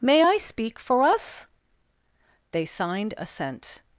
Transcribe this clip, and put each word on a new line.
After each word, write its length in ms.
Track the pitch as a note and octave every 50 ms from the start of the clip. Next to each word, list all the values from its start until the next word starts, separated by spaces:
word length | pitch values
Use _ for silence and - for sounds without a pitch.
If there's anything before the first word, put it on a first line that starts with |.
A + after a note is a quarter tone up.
May 220 | A#3+ B3+ C#4+ D#4
I 160 | E4 E4+ G4+
speak 420 | G#4+ - - - - A3+ A3+ - -
for 240 | - - B3+ B3 C4+
us?" 420 | D#4 G4+ A4 - - - - - _ _ _ _ _ _ _ _ _ _ _ _ _ _ _ _ _ _ _ _ _
They 140 | - E3 D#3+
signed 480 | D#3 - - F3+ E3+ F3+ G3 G#3 A3 -
assent. 640 | - E3+ - - - D#3 C3+ C3+ - - - - - _ _ _